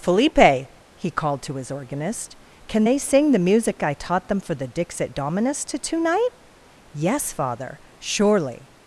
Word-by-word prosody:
Felipe!" 180 - +5 0.3
he 180 - -6
called 145 -5 -3
to 150 - -8
his 130 -3 -9
organist. 140 - -7 0.3
"Can 220 0 +2
they 250 +5 +4
sing 280 +1 +4
the 235 - +5
music 215 +4 +2
I 150 - 0
taught 180 +5 -3
them 205 -2 -1
for 175 - -5
the 135 -2 -8
Dixit 170 +8 -5
Dominus 200 - -2
to 305 - -5
tonight?" 330 - 0 0.6
"Yes, 175 - -1
father, - - -6 0.2
surely." 205 - +1
185 Hz, 155 wpm, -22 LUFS, -, 0.6 s, Felipe